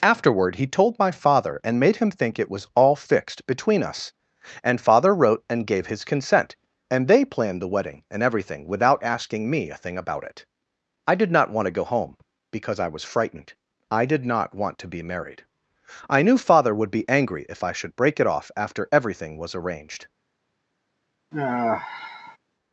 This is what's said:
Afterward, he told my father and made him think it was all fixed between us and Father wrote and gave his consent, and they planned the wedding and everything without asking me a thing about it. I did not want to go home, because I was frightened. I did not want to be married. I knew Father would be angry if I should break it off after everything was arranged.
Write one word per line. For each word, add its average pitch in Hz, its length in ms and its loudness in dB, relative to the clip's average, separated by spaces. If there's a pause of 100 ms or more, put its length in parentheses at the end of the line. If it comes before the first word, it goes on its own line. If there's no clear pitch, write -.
Afterward, 95 520 2
he 135 100 -2
told 208 320 0
my 190 140 2
father 127 520 0
and 117 160 0
made 165 180 4
him 214 120 0
think 117 300 -2
it 104 100 -2
was 95 240 -8
all 135 220 6
fixed - 500 -2
between 208 380 0
us - 300 -10 (500)
and 120 180 0
Father 123 320 6
wrote 120 340 4
and 117 200 -2
gave 98 180 0
his - 180 -8
consent, - 520 0 (340)
and 127 180 0
they 233 160 6
planned 104 380 -2
the 95 60 -4
wedding 87 420 -4
and 104 140 -4
everything 92 420 -2
without 107 380 2
asking 117 440 -6
me 123 220 -4
a 71 80 -14
thing 90 220 -10
about 82 240 -8
it. - 240 -18 (580)
I 160 80 2
did 190 160 0
not 160 220 2
want 104 160 0
to 90 100 -2
go 92 60 -2
home, 98 340 -4 (320)
because 104 300 -6
I 90 80 -2
was 78 160 -10
frightened. - 500 -6 (380)
I 113 160 2
did 139 180 0
not 117 300 -2
want 98 240 -6
to - 80 -14
be 85 160 -10
married. 82 400 -10 (680)
I 139 140 4
knew 240 160 4
Father 143 340 4
would 107 160 -2
be 110 180 -2
angry 117 400 0
if - 160 -10
I 90 80 -4
should - 240 -10
break 147 240 0
it 131 60 2
off 80 320 -2
after 104 340 -6
everything 98 460 -2
was 82 160 -12
arranged. 82 540 -10 (2750)